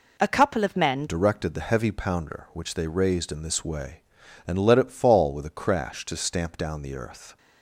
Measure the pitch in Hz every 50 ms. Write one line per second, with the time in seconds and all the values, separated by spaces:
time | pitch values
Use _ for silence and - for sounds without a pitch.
0 | _ _ _ _ 208 202 - - 277 294 - 233 208 190 - 190 165 143 127 139
1 | 147 - 85 82 95 104 104 - - 85 78 - - - 117 110 113 110 98 -
2 | - 101 90 87 80 69 - - - - - 82 82 - - 90 82 80 80 92
3 | 95 95 92 87 82 - 76 76 80 82 - - - 85 78 73 67 67 - -
4 | _ _ _ _ - - - - _ - 87 95 98 110 120 127 127 - - -
5 | - 123 113 95 80 71 71 73 71 76 _ - - - 98 82 65 55 - -
6 | - - - - - - - 90 85 82 - - 85 78 78 76 69 67 67 65
7 | 58 52 - - - - - _ _ _ _ _